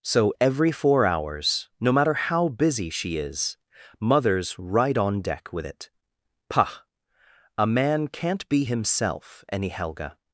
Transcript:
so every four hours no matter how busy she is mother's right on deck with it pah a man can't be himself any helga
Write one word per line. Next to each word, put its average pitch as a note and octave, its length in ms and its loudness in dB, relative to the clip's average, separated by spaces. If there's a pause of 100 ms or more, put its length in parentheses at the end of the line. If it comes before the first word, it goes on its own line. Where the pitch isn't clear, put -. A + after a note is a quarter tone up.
so A2 400 2
every C3+ 300 4
four C#3 340 4
hours D2+ 640 -2 (100)
no B2 120 2
matter C#3+ 240 2
how E3+ 320 0
busy B2 420 0
she E2 280 -4
is D2 400 -6 (420)
mother's G#2+ 580 2
right A2+ 400 0
on G2+ 240 0
deck F2 320 -6
with D#2+ 140 -6
it - 240 -14 (580)
pah - 360 0 (760)
a G#2+ 80 2
man C#3 420 2
can't F3+ 420 -6
be C#3+ 160 2
himself A2 880 -4
any G2 180 -2
helga D#2+ 480 -8 (160)